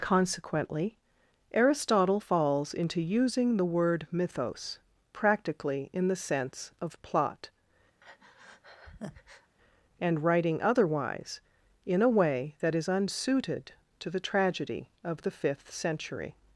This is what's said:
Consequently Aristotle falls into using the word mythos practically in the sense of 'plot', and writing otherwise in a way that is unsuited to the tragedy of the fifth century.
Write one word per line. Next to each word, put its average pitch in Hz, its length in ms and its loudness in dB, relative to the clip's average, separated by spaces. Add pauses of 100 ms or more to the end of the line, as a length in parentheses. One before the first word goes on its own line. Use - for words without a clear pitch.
Consequently 180 960 -2 (540)
Aristotle 220 680 2
falls 147 560 0
into 170 280 -2
using 240 560 0
the 185 80 2
word 170 480 0
mythos 170 640 -4 (340)
practically 151 800 0
in 180 140 0
the 185 80 2
sense 139 560 -4 (100)
of - 220 -8
'plot', - 480 -2 (2500)
and 170 240 0
writing 170 400 2
otherwise 156 760 0 (440)
in 180 160 2
a 247 80 6
way 151 520 2
that 160 140 0
is 160 120 0
unsuited 196 840 -2 (260)
to - 100 -8
the 180 120 -4
tragedy 170 680 -2 (120)
of 165 200 -6
the 190 80 -2
fifth - 420 -4
century. 156 640 -4 (180)